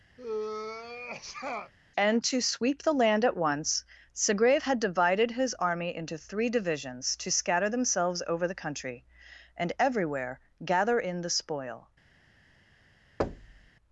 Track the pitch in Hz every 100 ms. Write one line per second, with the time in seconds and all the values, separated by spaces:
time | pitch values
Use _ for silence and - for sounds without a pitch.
0 | _ - 240 214 214 214 220 226 233 240
1 | 240 190 - - 285 226 175 _ _ -
2 | 202 226 - 262 - - 240 277 330 285
3 | 226 214 240 180 156 143 156 - - -
4 | - - - 202 233 294 269 254 214 175
5 | 175 190 233 233 262 - 180 170 175 165
6 | 165 160 - 202 240 233 180 151 135 127
7 | - - 185 - - 175 208 247 247 190
8 | 175 175 - 170 175 185 156 143 131 120
9 | _ - - - - - - - 254 240
10 | 165 139 123 135 _ _ 170 180 208 240
11 | 190 175 170 - - 147 131 113 - _
12 | _ _ _ _ _ _ _ _ _ _
13 | _ _ - - - - _ _ _